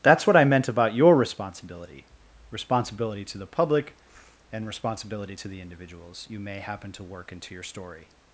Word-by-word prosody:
"That's 155 +3 +6
what 205 - +5
I 165 - +9
meant 135 -1 +3
about 115 -2 0
your 165 +7 +7
responsibility, 90 - -6 0.4
responsibility 110 -4 -5
to 100 - -12
the 100 - -13
public 150 - -2 0.6
and 110 0 -9
responsibility 105 -2 -9
to 100 - -13
the 95 -1 -15
individuals 90 0 -18
you 110 -2 -13
may 100 -1 -12
happen 100 0 -12
to 100 - -16
work 90 -1 -17
into 90 +1 -16
your 90 0 -16
story." 90 -5 -15
100 Hz, 175 wpm, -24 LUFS, 90-120 Hz, 0.6 s, I